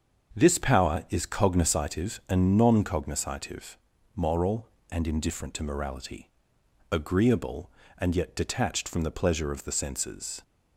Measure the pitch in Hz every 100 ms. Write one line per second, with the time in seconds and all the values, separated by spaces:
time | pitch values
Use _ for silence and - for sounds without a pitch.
0 | _ _ _ 107 165 - - 110 85 82
1 | - 95 - - 101 90 85 85 73 -
2 | 92 - - 92 92 101 120 110 95 82
3 | 73 71 - 71 - - - - _ _
4 | _ - 80 85 90 113 - _ _ 85
5 | 82 78 80 - 69 - 73 71 71 67
6 | - - - _ _ _ _ _ _ 82
7 | 73 92 120 117 64 67 - _ - -
8 | 90 87 80 - 82 - 110 - - 87
9 | 80 - 92 80 73 71 - - 73 64
10 | - 50 - - _ _ _